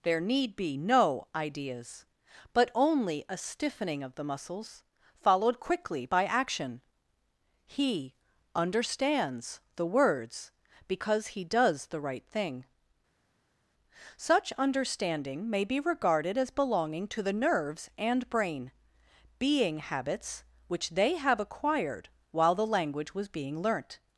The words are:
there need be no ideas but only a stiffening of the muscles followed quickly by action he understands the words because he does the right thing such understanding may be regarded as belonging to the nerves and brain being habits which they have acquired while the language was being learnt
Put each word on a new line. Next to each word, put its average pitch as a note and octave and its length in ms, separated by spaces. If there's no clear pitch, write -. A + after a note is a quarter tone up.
there E3 180
need A#3+ 340
be D3+ 220
no F3 580
ideas C#3+ 680
but - 200
only A#3+ 560
a F#3 80
stiffening F3 640
of C3 140
the D3+ 80
muscles D#3+ 600
followed A3 440
quickly E3 480
by F3+ 180
action D#3+ 580
he G3+ 500
understands F#3 1040
the E3+ 120
words F3 640
because G#3+ 400
he F#3+ 160
does F3+ 440
the D#3+ 120
right C#3 260
thing C#3+ 400
such - 420
understanding G3 1000
may G3+ 100
be B3+ 140
regarded G3 580
as C4 140
belonging F#3 580
to G#3+ 140
the G3 100
nerves G3+ 640
and A#3+ 320
brain D#3+ 420
being B3 400
habits C#3+ 640
which - 240
they G3+ 240
have C4 260
acquired G3+ 680
while E3 220
the G#3+ 140
language D3+ 480
was G3 120
being D3 320
learnt F#3 400